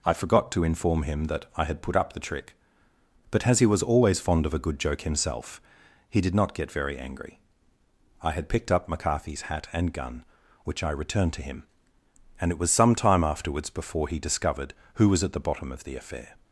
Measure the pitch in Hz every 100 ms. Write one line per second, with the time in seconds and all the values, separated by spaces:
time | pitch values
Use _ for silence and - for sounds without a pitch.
0 | 87 82 87 113 - - 82 80 87 82
1 | 73 73 78 73 - - 78 76 - 90
2 | - - - 71 - _ _ _ _ _
3 | _ _ _ 110 123 123 113 104 - 120
4 | 113 87 - 82 76 78 78 71 78 73
5 | 80 76 - 60 - - _ _ _ _
6 | _ 104 92 101 95 - 73 76 69 67
7 | 65 65 - _ _ _ _ _ _ _
8 | _ _ 80 78 76 120 - 90 - 82
9 | - 73 - 71 - 78 - 85 87 80
10 | 64 60 - _ _ _ - - 80 73
11 | 78 104 87 - 71 64 - _ _ _
12 | _ _ - - 85 85 85 - 117 113
13 | 107 92 78 76 82 73 71 - - 80
14 | 76 82 - - 82 69 69 - - -
15 | 104 92 95 - 73 73 67 65 - 64
16 | - 62 60 - _